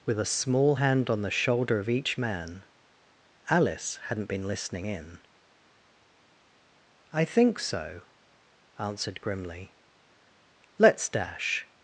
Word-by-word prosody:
With 115 -3 -1
a 105 - 0
small 135 +7 +3
hand 130 -3 +2
on 105 -2 0
the 95 - -4
shoulder 120 -1 +2
of 100 +3 -6
each 125 +2 0
man, 95 -7 -5 0.8
Alice - - +1
hadn't 105 -2 -5
been 95 0 -4
listening 100 -1 -5
in. 90 -5 -9 1.9
"I 160 +1 +2
think 235 +6 +4
so," - - -5 0.8
answered 105 -1 -6
grimly. 95 -3 -8 1.1
"Let's - - +7
dash." - - -2
105 Hz, 110 wpm, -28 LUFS, 95-130 Hz, 1.9 s, Let's